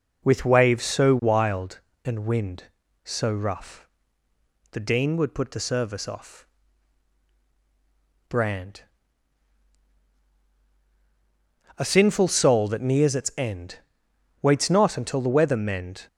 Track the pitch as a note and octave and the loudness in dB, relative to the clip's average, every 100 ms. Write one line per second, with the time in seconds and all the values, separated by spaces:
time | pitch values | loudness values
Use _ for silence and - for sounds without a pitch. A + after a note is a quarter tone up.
0 | _ _ C3+ C3 B2+ B2 B2+ A#2 - - | _ _ 0 2 4 6 6 2 -2 2
1 | C3+ C3 A2+ A2 A2 F#2+ F#2 - _ _ | 4 4 2 2 0 -4 -8 -16 _ _
2 | - A2+ G#2+ A#2 G2 F#2 - _ _ _ | -8 -6 -2 -2 -4 -10 -18 _ _ _
3 | - - A#2 G#2+ G#2 F#2 - - _ _ | -14 -4 -2 -2 -4 -6 -12 -20 _ _
4 | _ _ _ _ _ _ _ A#2 G#2 A#2+ | _ _ _ _ _ _ _ -10 -2 0
5 | C#3+ E3 D3+ - C3+ A2 - B2 A2+ G2+ | 0 -2 -2 -2 -6 -6 -4 -4 -4 -8
6 | - G#2+ - - _ _ _ _ _ _ | -10 -12 -16 -20 _ _ _ _ _ _
7 | _ _ _ _ _ _ _ _ _ _ | _ _ _ _ _ _ _ _ _ _
8 | _ _ _ A#2+ G#2+ G2 F#2 - _ _ | _ _ _ -2 -2 -4 -10 -20 _ _
9 | _ _ _ _ _ _ _ _ _ _ | _ _ _ _ _ _ _ _ _ _
10 | _ _ _ _ _ _ _ _ _ _ | _ _ _ _ _ _ _ _ _ _
11 | _ _ _ _ _ _ _ - C3+ F#3 | _ _ _ _ _ _ _ -10 0 4
12 | G#3 G#3 F3+ - D3 A2+ G#2 G#2+ B2+ C3+ | 4 2 0 2 4 4 0 -4 -2 2
13 | D3 C3 - - A#2+ F#2 F2 - _ _ | 2 0 -6 -6 -6 -6 -12 -18 _ _
14 | _ _ _ _ C#3+ C#3+ - F#3 G#3 - | _ _ _ _ 2 2 2 2 2 0
15 | A2+ C#3 B2+ C3+ D#3+ B2 G#2 F#2 F2+ F#2 | -6 -2 0 2 2 0 -2 -6 -8 -16
16 | - | -20